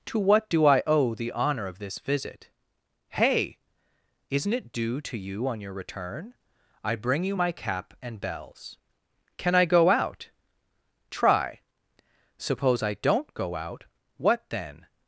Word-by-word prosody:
"To - - -3
what 210 +2 +4
do 160 -2 +4
I 140 -3 +7
owe 145 -6 +3
the 115 +1 -5
honor 120 -4 -1
of 95 0 -11
this 100 -2 -7
visit?" 140 -1 -4 0.6
"Hey! - - +2 0.7
Isn't 140 +10 0
it 245 - -4
due 120 +4 -3
to 130 -5 -6
you 100 +5 -5
on 115 -5 -3
your 100 -1 -9
return? 95 - -9 0.5
I 110 +2 0
bring 130 +9 0
you 195 +1 -1
my 180 -2 +1
cap 95 - -5
and 120 -5 -9
bells." - - -9 0.6
"Can 180 0 +1
I 180 0 +8
go 175 0 +6
out?" 205 +7 +1 0.8
"Try." - - +3 0.8
"Suppose 125 -4 0
I 105 -1 -1
don't 220 - 0
go - - -4
out, - - -8 0.3
what - - +2
then?" - - -8
130 Hz, 150 wpm, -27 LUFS, 110-175 Hz, 0.8 s, I